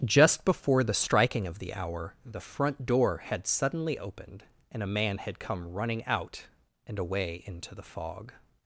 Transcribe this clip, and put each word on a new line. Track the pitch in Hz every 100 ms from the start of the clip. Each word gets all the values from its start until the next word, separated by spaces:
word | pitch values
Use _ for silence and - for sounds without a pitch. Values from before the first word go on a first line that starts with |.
Just | 113 139 160 -
before | - 180 - 131
the | 117
striking | - - 107 120 120
of | 92 92
the | 92
hour | 98 85 85 85 -
the | 123 104
front | - - 143 143 123
door | 127 117 80
had | - 92
suddenly | - - 139 165 160 143
opened, | 101 - - 110 - _ _
and | 110
a | 98
man | 101 107 98
had | - 92
come | - 92 85
running | 90 117 113
out, | 120 107 82 - - _ _ _ -
and | 101
away | 87 98 90 85
into | - 85 -
the | -
fog. | - - 82 92 117 - _ _